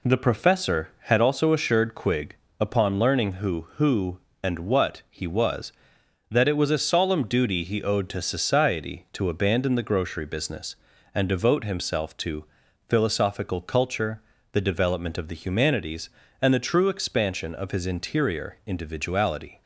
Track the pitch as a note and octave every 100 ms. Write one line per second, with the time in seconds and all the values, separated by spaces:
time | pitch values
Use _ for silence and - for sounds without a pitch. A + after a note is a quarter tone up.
0 | B2 B2 B2+ A2+ F3 F#3 - E2 D#2+ _
1 | - G#2+ A#2+ C3+ D#3+ D#3 - A2+ A2+ -
2 | G#2 D#2 D2+ - _ _ G#2 B2 G#2 G2
3 | A#2+ C3+ G2+ F#2 G2+ E2+ D#2+ - D3 A2+
4 | F#2 F#2 _ _ F#2+ E2 F2+ C3+ F#2 -
5 | _ - F2 F#2+ A2 C#2+ - _ _ _
6 | _ _ _ A2+ C3 D3 C#3+ D3 - F3
7 | F#3+ F3+ G#2+ A#2+ B2 F2+ E2+ G2+ G2+ G#2
8 | F2+ F#2 - E2+ - C#3+ D3 E2+ D#2 E2
9 | _ - F#2 E2 G2+ A#2 C3 B2 A2 G2+
10 | F2+ - D#2 D#2 - - - - _ _
11 | _ G#2 F#2+ F#2 A#2 D3 G#2+ F2+ - D#2+
12 | D#2 - F2 D2+ - _ _ _ _ A#2
13 | G#2+ - G2+ - G2 F2+ - B2+ B2+ -
14 | A2 A2 _ _ _ G#2 F#2+ E2+ F2+ F2+
15 | E2+ E2 E2 E2+ F#2+ F#2+ D3 B2 E2+ D#2+
16 | - _ _ _ C3+ B2+ B2+ F3 G3 F#3+
17 | - A#2+ G2+ F2+ E2 D#2+ F#2+ G2 F2+ F2
18 | - D#3 C3 D#2 C#2 - - F2+ D#2 D#2+
19 | E2+ F#2 G#2 D2 - -